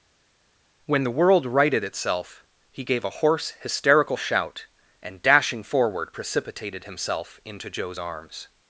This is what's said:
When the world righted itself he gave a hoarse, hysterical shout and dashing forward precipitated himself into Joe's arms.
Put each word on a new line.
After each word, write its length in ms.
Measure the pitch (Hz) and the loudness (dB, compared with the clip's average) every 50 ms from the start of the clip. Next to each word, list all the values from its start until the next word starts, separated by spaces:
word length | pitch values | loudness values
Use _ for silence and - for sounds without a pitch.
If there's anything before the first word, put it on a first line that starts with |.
| _ _ _ _ _ _ _ _ _ _ _ _ _ _ _ _ _ | _ _ _ _ _ _ _ _ _ _ _ _ _ _ _ _ _
When 180 | - 147 139 135 | -2 0 0 0
the 80 | 123 | 0
world 340 | 117 139 175 185 196 175 131 | 2 4 6 6 6 6 4
righted 380 | 123 120 139 143 151 135 113 98 | 2 2 2 4 4 2 0 -2
itself 600 | 98 - - - 110 92 90 90 - - - _ _ _ _ _ _ | -4 -8 -6 -2 -2 -2 -2 -4 -10 -18 -20 _ _ _ _ _ _
he 120 | _ - 127 | _ -12 -4
gave 200 | - 127 120 - | -2 -2 -2 -2
a 160 | 98 - - | -6 -4 2
hoarse, 340 | - 151 160 151 - - - - | 2 2 2 2 -2 -10 -12 -10
hysterical 560 | - - - - - 139 143 156 143 - 135 | -8 -8 -8 0 4 6 6 6 6 2 -4
shout 500 | - - - 120 98 87 80 - - - _ _ _ _ _ _ _ | -6 -2 -2 0 -2 -2 -2 -10 -16 -20 _ _ _ _ _ _ _
and 220 | - 92 95 92 | -14 -14 -14 0
dashing 400 | - 131 139 147 - - 131 113 | 4 6 6 6 4 0 -6 -8
forward 540 | 101 - - 135 123 110 95 87 82 - | -8 -2 2 2 2 2 0 -4 -8 -8
precipitated 720 | - - 107 - - 147 - - - - 113 104 92 92 - | -10 -12 -10 -4 -4 -4 -4 -4 -12 -10 -10 -8 -8 -10 -12
himself 560 | 101 95 87 - - 95 82 85 - - - _ | -12 -10 -8 -4 -4 -4 -4 -4 -10 -18 -20 _
into 240 | 110 104 98 - | -16 -14 -12 -12
Joe's 320 | 104 90 107 98 90 90 | -10 -6 -6 -6 -6 -6
arms. 500 | 90 87 87 82 78 80 80 - - - _ _ _ _ | -8 -8 -8 -8 -10 -12 -14 -18 -18 -18 _ _ _ _